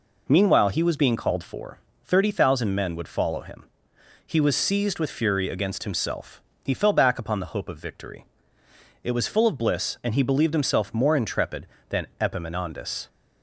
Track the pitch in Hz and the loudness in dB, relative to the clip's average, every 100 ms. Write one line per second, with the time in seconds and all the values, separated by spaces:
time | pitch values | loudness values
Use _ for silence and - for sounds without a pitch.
0 | _ _ - 156 202 139 101 110 170 156 | _ _ 2 4 6 6 4 2 0 2
1 | 135 113 101 90 - 57 55 - _ _ | 2 2 0 -2 -4 -10 -10 -14 _ _
2 | - 185 208 202 139 131 110 98 92 82 | 0 2 2 2 2 4 0 0 0 -4
3 | 85 - 87 78 - - - _ _ _ | -4 -2 0 -2 -8 -16 -20 _ _ _
4 | - - _ 165 147 139 - 202 202 - | -20 -20 _ 0 2 0 -2 0 -2 -2
5 | - - 110 98 92 92 98 95 104 95 | -6 0 0 2 -2 -2 -4 -4 -6 -4
6 | - 50 - - _ _ - 127 208 156 | -4 -6 -10 -20 _ _ -4 0 2 4
7 | 131 - 113 104 90 104 - 76 82 - | 2 2 -2 -4 -2 -6 -6 -8 -10 -10
8 | 58 50 - _ _ _ _ - - _ | -14 -14 -18 _ _ _ _ -20 -20 _
9 | - 120 - 214 226 139 113 90 - - | -4 -2 0 2 2 2 0 0 -4 -6
10 | 123 117 127 135 156 156 135 123 104 113 | -2 0 2 2 2 2 2 0 0 0
11 | 139 156 110 - 87 73 - _ _ 95 | 2 2 0 -2 -2 -4 -10 _ _ -4
12 | 80 _ 104 92 82 87 90 71 60 - | -4 _ -2 -2 -4 -4 -6 -8 -10 -10
13 | - _ _ _ | -12 _ _ _